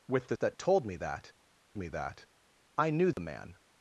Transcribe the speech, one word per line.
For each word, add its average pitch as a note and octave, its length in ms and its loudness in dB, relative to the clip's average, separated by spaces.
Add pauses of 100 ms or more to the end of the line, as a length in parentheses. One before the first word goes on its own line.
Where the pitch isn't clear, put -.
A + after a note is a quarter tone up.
With B2+ 220 0
the A#2 80 0
that - 260 -2
told F3+ 260 4
me F#2 120 -6
that D2 340 -6 (460)
me F2+ 120 -6
that, C#2+ 360 -6 (520)
I D#3 140 4
knew E3+ 200 4
the C3+ 140 -2
man. D2+ 340 -10 (240)